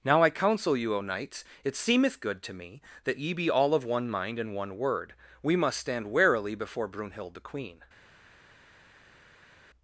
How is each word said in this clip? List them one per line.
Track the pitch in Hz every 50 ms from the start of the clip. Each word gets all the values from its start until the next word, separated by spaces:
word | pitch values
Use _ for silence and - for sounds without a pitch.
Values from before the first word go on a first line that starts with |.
| _
Now | 135 143 160 170
I | 175
counsel | 165 - 185 208 220 208 - 175 143
you, | 123 117 110 107
O | 101
knights, | 98 98 92 98 135 - - - - - - - _
it | 139 135
seemeth | - - - 240 254 269 262 262 -
good | - 107 98 92 -
to | - 98
me, | 90 87 87 101 143 _ - - - _
that | 131 131 135
ye | 143 165 180
be | 165 175 165
all | - 127 139 143 156
of | 151 127
one | 117 120 120 123 120
mind | 107 95 92 107 117 117
and | 113 110 101
one | 98 98 98 95
word; | 101 127 139 113 87 87 - - _ - - - - -
we | 147 175
must | 180 165 131 - -
stand | - - 123 120 107 101
warily | 110 156 190 180 127 110 101 104 107
before | 101 107 - - 123 113
Brunhild | 98 92 101 107 101 - 107 98 87 87
the | 90
queen. | _ - - 143 131 95 85 82 - _ - - - - - - - - - - - - - - - - - - - - - - - - - - - - - - - - - - - - _ _